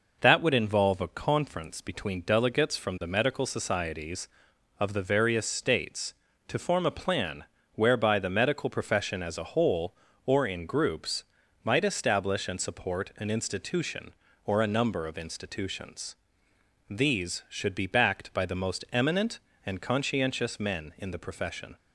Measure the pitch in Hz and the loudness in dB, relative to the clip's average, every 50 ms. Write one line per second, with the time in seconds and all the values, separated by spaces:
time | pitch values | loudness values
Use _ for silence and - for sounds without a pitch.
0 | _ _ _ _ - 127 151 170 165 160 139 120 110 101 107 104 101 98 95 90 | _ _ _ _ 6 6 8 8 6 2 4 4 2 4 4 4 6 6 4 2
1 | 92 85 _ - - - 147 151 147 - - 85 80 78 - - _ - 92 - | -2 -6 _ -4 0 2 2 2 2 -2 -6 -10 -10 -10 -12 -10 _ -10 -10 -6
2 | - 104 95 90 85 - 107 113 120 123 120 - 156 151 - - - - 92 90 | -6 -6 -6 -4 0 2 4 4 4 2 2 2 0 0 -2 -6 -4 -6 -4 -4
3 | 87 85 92 101 117 131 - - 131 - - 113 - - 98 90 85 82 76 78 | -4 0 0 2 2 2 0 0 -4 -2 -2 -6 -2 -2 0 0 0 -4 -6 -8
4 | 78 78 90 - - _ _ _ _ _ _ _ _ _ _ _ 104 101 101 104 | -8 -8 -8 -8 -10 _ _ _ _ _ _ _ _ _ _ _ -2 0 0 -4
5 | 92 95 104 104 113 117 117 113 107 - - - - - 123 92 78 - - - | 0 2 4 4 4 4 2 0 0 -2 -6 -2 2 2 2 2 2 -6 -10 -10
6 | - - - _ _ _ _ _ _ - - 120 - - 175 180 175 147 - - | -10 -10 -12 _ _ _ _ _ _ -8 -6 -6 0 0 0 2 2 0 -2 -2
7 | - - 185 147 98 80 69 73 - _ _ _ _ _ _ - 107 117 127 117 | -4 -2 0 0 0 -2 -4 -10 -14 _ _ _ _ _ _ 4 4 6 6 6
8 | 113 107 104 101 95 92 92 107 120 139 143 - - 127 - 113 - - 110 101 | 6 4 4 4 2 2 2 4 4 4 2 0 -4 -4 -2 -4 0 2 0 0
9 | - - - 92 87 85 82 85 82 - - 160 170 143 95 82 82 - _ _ | 2 0 -4 -4 -4 -6 -6 -8 -8 -2 0 2 4 4 2 2 -2 -4 _ _
10 | _ _ _ _ _ - 131 139 135 101 92 87 85 80 - 139 160 110 80 76 | _ _ _ _ _ 2 2 2 2 0 -4 -6 -6 -4 -2 0 0 0 -2 -4
11 | - - - - - _ _ _ _ _ _ _ _ 113 123 156 208 202 - - | -6 -6 -8 -8 -8 _ _ _ _ _ _ _ _ 2 2 2 2 0 -2 0
12 | - 123 107 98 92 98 95 95 - - 92 90 - - 87 - - 95 90 92 | 2 2 2 2 2 0 -2 0 -2 -4 -4 -4 -6 -6 -8 -8 -6 -4 -2 -2
13 | 101 - - - 107 104 110 113 - - - 95 - - - 175 156 - - - | -4 -6 -8 -6 -4 -2 -2 -2 -2 -4 -6 -6 -6 -2 -2 -2 -2 -2 -6 -10
14 | - - - _ _ _ _ _ _ - 104 107 110 104 104 113 120 117 92 87 | -12 -14 -20 _ _ _ _ _ _ 0 2 2 2 2 2 2 2 2 0 -2
15 | 80 80 78 85 82 80 - - - - - - 98 92 - - - - - - | -6 -6 -6 -8 -10 -10 -10 -12 -12 -10 -6 -6 -4 -4 -6 -8 -10 -14 -12 -14
16 | - - - _ _ _ _ _ _ _ _ _ _ _ _ _ _ _ 104 104 | -14 -14 -14 _ _ _ _ _ _ _ _ _ _ _ _ _ _ _ 0 2
17 | 139 151 131 95 90 87 - - - _ - - - 104 92 - 98 90 - 123 | 2 2 4 0 -2 -4 -6 -10 -10 _ -10 -4 -4 -2 -2 -2 -4 2 4 4
18 | 120 101 95 - - - _ 98 92 87 95 92 95 95 - - - - - 123 | 4 4 2 -2 -8 -4 _ -2 -2 0 -2 -2 0 -2 -2 -4 -8 -2 0 2
19 | 127 147 170 190 214 226 - - _ _ _ _ _ 104 95 95 - - 123 139 | 2 2 2 0 0 -2 -4 -10 _ _ _ _ _ -6 -6 -6 -2 -2 0 0
20 | 139 - - 135 131 131 - - 120 117 - - 104 104 95 82 78 76 - - | 0 0 0 0 0 0 0 -2 -4 -4 -4 -4 -2 -2 -2 -4 -6 -10 -12 -10
21 | 101 95 87 85 - - - - 95 85 - - - - - _ _ _ | -8 -8 -8 -8 -10 -10 -6 -6 -6 -6 -6 -10 -14 -14 -18 _ _ _